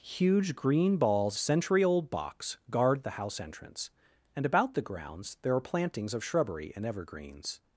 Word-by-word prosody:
Huge 190 Hz, -2 st, +2 dB
green 165 Hz, +9 st, +3 dB
balls 105 Hz, -, +3 dB
century 170 Hz, +8 st, +3 dB
old 175 Hz, -5 st, +3 dB
box -, -, -6 dB
guard 130 Hz, +3 st, +3 dB
the -, -, -5 dB
house 100 Hz, -1 st, -6 dB
entrance -, -, -9 dB, 0.5 s
and 140 Hz, 0 st, -2 dB
about 260 Hz, -, +3 dB
the -, -, 0 dB
grounds 85 Hz, 0 st, -10 dB
there 130 Hz, 0 st, +2 dB
are 130 Hz, -, +1 dB
plantings 150 Hz, -, -3 dB
of 115 Hz, -, -3 dB
shrubbery 120 Hz, -, -1 dB
and 100 Hz, -, -8 dB
evergreens. 75 Hz, -9 st, -8 dB
130 Hz, 160 wpm, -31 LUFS, -, 0.5 s, green